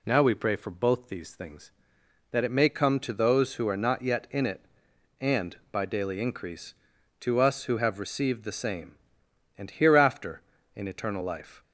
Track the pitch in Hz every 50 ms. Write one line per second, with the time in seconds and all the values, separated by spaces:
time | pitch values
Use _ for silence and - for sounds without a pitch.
0 | _ - 120 143 147 127 107 - - 110 104 - - 107 87 90 120 120 123 120
1 | - - - 87 82 - - _ 90 80 76 73 - - _ _ _ _ _ _
2 | _ _ _ _ _ _ - 120 113 117 123 135 151 147 - - 151 139 139 131
3 | - - 107 98 113 117 127 135 135 127 - - 117 104 98 98 110 120 123 -
4 | 123 127 120 113 - _ - 143 135 110 95 - _ _ _ _ _ _ _ _
5 | _ _ _ _ 131 135 139 110 90 87 - - _ _ - 104 98 95 113 104
6 | 98 95 95 98 117 123 120 - - 90 85 - - - _ _ _ _ _ _
7 | _ _ _ _ - 123 120 123 131 139 131 - - - 120 110 117 113 95 101
8 | 101 - - - 139 131 123 107 104 110 - - - 113 98 85 78 - - _
9 | _ _ _ _ _ _ _ _ _ _ _ - 101 95 - - 151 160 151 147
10 | 143 131 - - - 87 80 - _ _ _ _ _ _ _ 110 101 98 90 -
11 | - 110 101 95 90 90 85 78 - - - - _ _